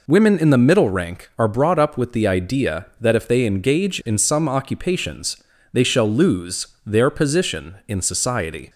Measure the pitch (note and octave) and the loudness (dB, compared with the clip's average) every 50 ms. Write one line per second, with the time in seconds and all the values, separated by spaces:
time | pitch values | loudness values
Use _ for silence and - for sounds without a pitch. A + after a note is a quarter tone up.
0 | _ - D3 G3+ A3 G#3+ G#3 E3 E3 D3+ C#3 B2 A#2+ C3+ F3+ G#3 D#3 G#2+ F#2 F#2 | _ 2 4 4 6 4 4 4 4 4 6 6 6 6 6 4 4 2 0 -4
1 | F2 E2+ F2 - - _ _ - A2+ G#2+ G2+ A#2+ C#3 E3+ F3+ D3 D3+ D3 - C3 | -4 -6 -10 -14 -16 _ _ -2 -2 -2 0 0 0 2 2 2 0 0 0 -6
2 | A#2+ A#2 - A#2 G#2+ G2 F#2 F#2 F2+ F#2 B2 C#3 A#2+ E2 D#2 E2 - _ _ _ | -6 -4 -2 0 0 2 0 0 -2 -2 -2 -2 -2 -2 -4 -6 -10 _ _ _
3 | A2+ A2+ A2+ A2+ - - A#2+ B2+ B2+ G#2+ G2 F#2+ F#2 C3 C#3+ E3+ G3 G3+ F#3 - | 0 0 0 0 0 2 0 2 2 0 -2 0 0 0 0 0 -2 -4 -6 -8
4 | - A#2+ G#2+ G2+ - - D3+ D3+ E3 C#3+ B2+ C3+ - - - - - F#3 F3+ - | -6 -4 -2 -2 0 0 0 0 0 -2 -2 -4 -4 -6 -10 -6 -4 -4 -4 -4
5 | - - C#2+ B1 - - - _ _ _ _ _ _ _ - A#2 C3 - - C3 | -6 -10 -10 -10 -10 -10 -10 _ _ _ _ _ _ _ -2 0 0 2 2 0
6 | A2 G#2+ G#2+ C3 F3+ F3+ G#2+ F#2 F2 F2 F#2 - - - _ _ _ A2 G#2 A2 | 0 2 2 2 2 2 2 -2 -6 -8 -10 -10 -10 -12 _ _ _ -2 0 2
7 | B2 D3 - - - C#3 D3 F3+ F3+ - - D#2 C#2+ D#2+ G2 - _ - G2+ F#2+ | 2 2 0 -2 -2 0 0 -2 -2 -4 -8 -10 -12 -14 -20 -20 _ -8 -8 -6
8 | - - F2+ - - B2+ B2 A#2 F2 D#2+ D#2 D2+ B1+ - _ | -4 -4 -4 -4 -4 -4 -4 -4 -6 -6 -10 -12 -16 -16 _